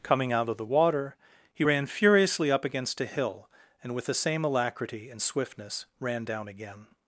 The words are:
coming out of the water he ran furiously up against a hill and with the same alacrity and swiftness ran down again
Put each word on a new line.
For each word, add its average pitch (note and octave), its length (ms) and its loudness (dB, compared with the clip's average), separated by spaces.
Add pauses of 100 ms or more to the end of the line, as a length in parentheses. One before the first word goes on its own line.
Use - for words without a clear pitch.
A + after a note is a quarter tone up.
coming C3 280 2
out A#2 180 2
of A2 80 -4
the A2 80 -6
water C#3 500 2 (380)
he - 100 -2
ran D3 260 2
furiously G3 640 4
up C3+ 140 2
against C3 360 -4
a C3 40 0
hill G#2 440 -4 (340)
and A#2+ 120 -6
with A#2+ 100 -4
the C3+ 100 0
same D#3+ 300 0
alacrity A#2+ 640 -2
and A2+ 120 -12
swiftness - 640 -4 (140)
ran A#2+ 260 -4
down G#2+ 240 -6
again G2+ 380 -14 (200)